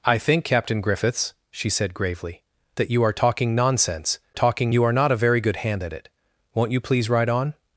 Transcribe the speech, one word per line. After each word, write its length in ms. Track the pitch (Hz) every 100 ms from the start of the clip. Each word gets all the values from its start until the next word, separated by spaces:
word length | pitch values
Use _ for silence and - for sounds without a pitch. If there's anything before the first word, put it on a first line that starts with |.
"I 140 | - 117
think, 280 | - 165
Captain 360 | - 120 - 110
Griffiths," 520 | 101 98 113 - - _ _
she 180 | - 110
said 240 | - 101
gravely, 480 | 92 92 87 85 85 _ _ _ -
"that 140 | 113
you 140 | 120
are 80 | 113
talking 420 | - 120 - 120
nonsense, 640 | 113 127 127 - 82 - - _
talking 420 | - 120 - 120
you 120 | 120
are 80 | 117
not 180 | 123 143
a 60 | 120
very 240 | 120 120
good 160 | 107 98
hand 260 | 113 101
at 100 | 87
it. 160 | 78 - _ _ _ _
Won't 160 | 110 113
you 100 | 123
please 280 | - 127 110
ride 200 | 117 117
on?" 260 | 120 143 - _